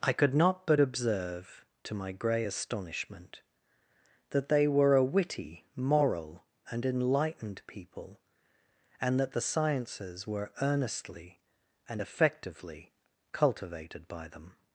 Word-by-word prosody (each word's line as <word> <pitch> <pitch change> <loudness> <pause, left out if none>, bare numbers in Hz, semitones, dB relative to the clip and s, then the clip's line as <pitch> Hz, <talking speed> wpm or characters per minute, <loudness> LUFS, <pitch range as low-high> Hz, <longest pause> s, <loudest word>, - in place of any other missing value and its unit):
I 130 - +3
could 140 +1 +3
not 185 +5 +4
but 155 -3 +6
observe, 105 -10 -1 0.2
to - - -7
my 95 -2 -6
grey 115 +3 0
astonishment, 95 -3 -6 0.9
that 140 0 0
they 145 -1 +5
were 140 -1 +6
a 135 -1 +7
witty, 130 - -2
moral 130 - +1 0.3
and 120 +2 -3
enlightened 125 - -1
people, 90 -4 -14 0.8
and 125 +1 +1
that 135 0 0
the - - -2
sciences 120 - -2
were 105 -1 -5
earnestly 115 -11 -3 0.5
and - - -5
effectively - - -2 0.4
cultivated 85 -2 -2
by 80 -1 -10
them. 80 +3 -18
120 Hz, 120 wpm, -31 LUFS, 90-140 Hz, 0.9 s, a